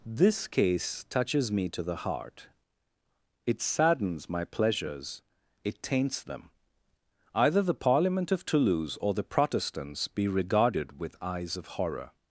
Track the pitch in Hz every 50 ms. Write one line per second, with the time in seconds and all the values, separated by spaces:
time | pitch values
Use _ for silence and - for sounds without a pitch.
0 | _ 113 113 117 175 214 208 - - - - 135 104 90 90 87 - - - -
1 | - _ - 127 127 - - 147 127 110 104 101 92 85 - - 85 87 87 80
2 | - 101 78 62 53 60 _ - - - _ _ _ _ _ _ _ _ _ _
3 | _ _ _ _ _ _ _ _ _ 120 117 - - - - - 156 165 170 139
4 | 104 92 85 76 - - 90 85 85 - - - 107 113 104 - - 76 73 71
5 | 69 - - - _ _ _ _ _ _ _ _ _ 101 - _ - - 139 131
6 | 135 135 - - - - 69 - - - _ _ _ _ _ _ _ _ _ _
7 | _ _ _ _ _ _ - 104 120 147 165 202 196 180 151 - - 127 127 143
8 | 175 190 180 190 180 - 196 180 - - - 147 135 104 87 80 80 73 - -
9 | - 104 95 104 95 _ - - 143 - - 104 - - - 80 71 73 73 -
10 | - - _ 104 101 101 95 95 90 92 107 107 113 123 104 80 73 69 71 71
11 | 85 78 - - 90 92 92 90 90 82 - 92 85 - - - 95 82 73 62
12 | 65 71 _ _ _ _